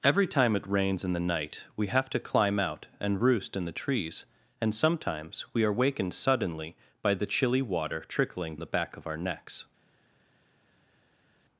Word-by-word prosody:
Every 200 +1 +6
time 130 - +4
it 100 - -2
rains 95 -1 +1
in 90 - 0
the 85 - -1
night 85 -4 -2
we 105 - 0
have 130 +5 +2
to - - 0
climb 100 0 +2
out 95 - -2
and 100 0 0
roost 120 -7 +3
in 95 -3 -2
the 85 - -5
trees 105 -13 -1 0.4
and 110 -1 +2
sometimes 110 - 0
we 115 -2 +3
are 105 - +2
wakened 125 -7 +1
suddenly 85 -11 0 0.2
by 100 -1 +4
the 105 - -2
chilly 130 +5 +2
water 80 -9 -2
trickling 80 -4 -2
the 85 - -10
back - - -1
of - - -15
our 80 - -3
necks. 90 -1 -4
100 Hz, 170 wpm, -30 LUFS, 85-125 Hz, 0.4 s, Every